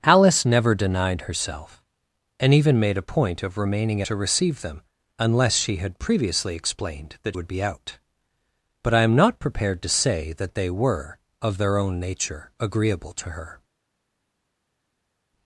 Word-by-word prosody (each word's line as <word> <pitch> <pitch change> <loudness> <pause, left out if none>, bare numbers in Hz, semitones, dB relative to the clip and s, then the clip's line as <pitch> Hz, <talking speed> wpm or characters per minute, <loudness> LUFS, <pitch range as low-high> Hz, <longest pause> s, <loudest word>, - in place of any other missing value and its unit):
Alice 180 +1 +8
never 120 -1 +4
denied 95 -4 -1
herself, 65 - -6 0.6
and 135 +2 +6
even 150 -4 +5
made 100 -2 +1
a 95 - -4
point 85 +1 -2
of 95 -1 -6
remaining 105 +1 -2
to 105 +3 -3
receive 115 - +1
them 80 0 -10 0.4
unless 115 0 +3
she 105 -4 +1
had 95 -1 -7
previously 205 - 0
explained 80 -2 -6
that 105 -4 -6
would 90 -2 -9
be 95 +1 -6
out; 100 0 -6 0.8
but 120 -1 +1
I 115 - +7
am 115 +1 +4
not 215 - +5
prepared 100 -10 -3
to - - -6
say 80 0 +2
that 95 +1 -8
they 95 -3 -2
were, 115 +4 -2 0.2
of 110 -4 -2
their 100 0 0
own 95 -3 -2
nature, 90 +1 -6
agreeable 110 -3 -2
to - - -8
her. - - -13
100 Hz, 155 wpm, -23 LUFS, 95-115 Hz, 0.8 s, Alice